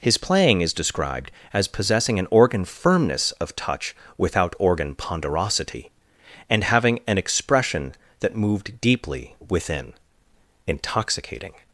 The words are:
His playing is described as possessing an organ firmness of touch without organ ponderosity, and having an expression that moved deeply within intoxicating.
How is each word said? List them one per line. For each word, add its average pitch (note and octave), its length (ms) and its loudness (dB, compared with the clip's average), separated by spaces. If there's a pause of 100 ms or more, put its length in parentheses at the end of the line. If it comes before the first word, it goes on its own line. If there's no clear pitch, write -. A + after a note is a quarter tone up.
His A#2 160 2
playing E3+ 440 4
is E2 120 0
described C#2 560 -4 (240)
as G2+ 140 0
possessing G#2+ 500 0
an F#2 120 -2
organ A2 340 6
firmness E3 680 0
of - 220 -8
touch - 400 -6 (240)
without F2+ 400 0
organ D#2 360 0
ponderosity, D#2 960 -4 (600)
and G#2+ 140 2
having A#2 420 2
an G#2 120 2
expression F2+ 720 0 (280)
that G#2 160 -2
moved G#2 440 -2
deeply D#2 560 -2 (120)
within D2+ 440 -4 (760)
intoxicating. - 840 -4 (220)